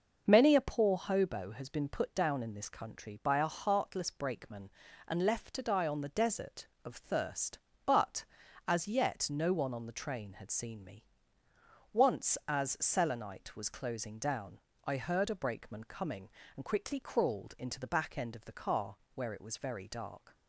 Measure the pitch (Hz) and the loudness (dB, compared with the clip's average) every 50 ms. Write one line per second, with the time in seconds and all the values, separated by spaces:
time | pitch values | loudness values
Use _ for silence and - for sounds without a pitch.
0 | _ _ _ _ _ - 208 220 262 302 294 269 - - - - 220 202 185 180 | _ _ _ _ _ 8 10 10 12 10 8 8 4 2 2 4 4 4 4 2
1 | - - 190 196 190 180 - 104 92 98 107 117 135 - - 151 143 143 - - | 0 0 2 2 2 2 0 -6 -6 -6 -8 -10 -10 -4 -2 -2 -2 -2 0 -2
2 | 226 - _ - 175 156 143 131 117 117 104 104 - - - - 113 110 - - | -2 0 _ 0 2 2 2 0 -2 -4 -6 -8 -10 -10 -10 -10 -10 -10 -10 -12
3 | - 110 104 104 _ 139 139 143 156 156 - - - 208 202 202 - - - 190 | -12 -12 -12 -2 _ 2 4 4 4 2 0 -2 2 2 2 2 2 -2 -6 -6
4 | 175 - - _ 190 135 120 92 - - 107 101 98 95 _ - - - - - | -6 -6 -6 _ -4 -4 -4 -6 -8 -12 -10 -10 -10 -12 _ -20 -20 -20 -20 -20
5 | - - - 170 180 202 226 214 - - - - 247 - 202 190 170 151 147 147 | -8 -4 0 2 2 2 2 0 -6 -8 -10 -6 -2 0 0 2 2 0 0 -2
6 | 143 147 _ 214 226 233 - - - - _ - - _ _ _ _ 123 123 - | -4 -4 _ 2 2 2 0 -4 -8 -10 _ -16 -18 _ _ _ _ -14 -14 -14
7 | _ - - 143 98 87 - - - - - - _ _ _ _ _ - 277 185 | _ -2 -2 -2 -2 -2 -6 -8 -8 -8 -8 -14 _ _ _ _ _ 4 4 4
8 | - - - - - _ - - - - - - _ - 175 175 - 202 214 262 | 4 2 -4 -10 -10 _ -20 -20 -20 -20 -20 -10 _ 0 0 0 0 0 0 2
9 | 220 117 - - - - 143 143 160 175 190 170 139 131 123 117 117 113 110 - | 2 2 0 -2 -4 -2 0 0 2 2 2 2 0 0 -2 -4 -6 -8 -10 -8
10 | - 156 135 117 104 101 95 - 98 - - - - 117 113 107 95 90 104 104 | -6 -4 -4 -4 -6 -10 -12 -14 -10 -8 -6 -6 -6 -6 -8 -10 -12 -16 -16 -18
11 | _ _ _ _ _ _ _ _ _ _ _ _ _ - - - - _ - 214 | _ _ _ _ _ _ _ _ _ _ _ _ _ -20 -20 -20 -20 _ 6 6
12 | 262 262 175 - - - - - _ - 147 143 139 131 - - - - - - | 6 8 6 2 -2 -4 -4 -4 _ -2 0 0 0 -2 -2 -4 -4 0 2 2
13 | 175 151 127 120 110 101 95 - _ - - 113 104 - - - - 123 117 110 | 4 2 2 -2 -4 -8 -10 -12 _ -12 -10 -8 -8 -8 -6 -4 -4 -4 -2 -4
14 | - 110 107 110 139 147 139 117 98 101 104 - _ _ _ _ _ - 143 131 | -6 -8 -10 -4 -2 -2 -2 -2 -6 -10 -14 -18 _ _ _ _ _ -4 -2 -2
15 | - - 175 185 202 208 214 - - 127 117 - - - 113 110 110 _ - - | -2 0 0 0 0 0 -2 -2 -2 -4 -4 -4 -10 -12 -12 -12 -12 _ -8 -6
16 | 190 160 117 98 95 - - - - - - - 135 - - 208 - - 285 269 | -4 -4 -4 -6 -10 -16 -20 -20 -20 -16 -12 -12 -4 -2 -2 -2 -2 -4 -6 -6
17 | - - - 240 196 139 110 98 - 110 - - 160 123 - - 131 - 175 160 | -6 0 2 2 2 2 0 -2 -6 -12 -10 -8 -8 -8 -6 -8 -6 -2 0 -2
18 | 147 - - 151 123 117 110 110 - - - - - 208 165 117 101 104 98 _ | -2 -2 -6 -6 -6 -6 -6 -10 -14 -14 -14 -8 -2 0 0 0 0 -4 -10 _
19 | _ _ _ - 127 117 104 - - 110 - - - 135 120 101 98 104 - 120 | _ _ _ -6 -4 -4 -6 -8 -10 -12 -10 -8 -6 -6 -6 -8 -8 -10 -8 -8
20 | 107 98 98 101 _ - _ _ _ | -8 -8 -10 -14 _ -20 _ _ _